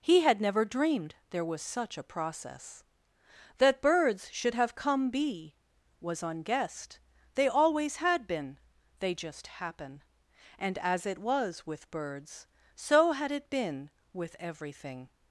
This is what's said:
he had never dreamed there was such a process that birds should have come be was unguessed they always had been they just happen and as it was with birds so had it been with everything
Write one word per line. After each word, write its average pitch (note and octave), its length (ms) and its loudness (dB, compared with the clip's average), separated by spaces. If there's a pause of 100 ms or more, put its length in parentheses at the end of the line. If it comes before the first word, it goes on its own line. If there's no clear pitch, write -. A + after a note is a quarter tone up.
he F4 200 8
had B3+ 200 6
never G#3 240 4
dreamed B3 500 0 (140)
there F3 160 -2
was E3 160 -4
such - 360 -6
a D3+ 60 -10
process D#3 800 -8 (760)
that C4+ 220 6
birds D4 500 4
should A#3 240 -2
have A#3 180 2
come C4+ 380 0
be A3 440 -4 (440)
was E3+ 240 -4
unguessed E3 760 -4 (360)
they C#4 120 2
always D4+ 500 2
had F4 280 0
been C#3+ 320 -6 (420)
they F#3 140 -2
just E3 340 -10
happen D3 540 -12 (560)
and F#3+ 220 -4
as F3+ 260 0
it G3 140 -4
was A3+ 480 -2
with D#3 240 -10
birds D3 560 -8 (280)
so D#4+ 360 6
had C#4+ 200 -4
it C#4+ 200 -6
been D3+ 400 -4 (200)
with F3 280 -8
everything C#3+ 680 -10 (220)